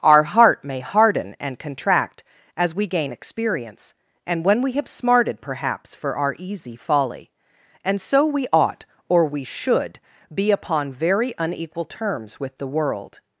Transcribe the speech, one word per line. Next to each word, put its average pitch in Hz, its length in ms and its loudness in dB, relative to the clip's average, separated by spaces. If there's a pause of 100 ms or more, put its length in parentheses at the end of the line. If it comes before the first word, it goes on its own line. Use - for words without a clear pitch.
Our 151 200 8
heart 185 400 4
may 135 160 -6
harden 135 600 2
and 131 200 -8
contract, 147 640 -2 (340)
as 170 180 -2
we 202 120 -2
gain 160 240 -2
experience, 127 840 -6 (320)
and 165 180 -2
when 208 180 4
we 254 120 -2
have 277 140 -2
smarted 240 540 0
perhaps 131 540 -6
for 139 200 -4
our 139 220 -2
easy 180 380 -10
folly: 123 560 -2 (520)
and 196 180 -2
so 277 240 4
we 277 260 -2
ought, 143 340 2 (240)
or 170 160 6
we 143 180 -4
should 123 560 -2 (340)
be 202 180 0
upon 151 400 0
very 180 460 0
unequal 165 480 -4
terms 139 540 -6
with 135 180 -6
the 110 100 -6
world. 131 540 -4 (180)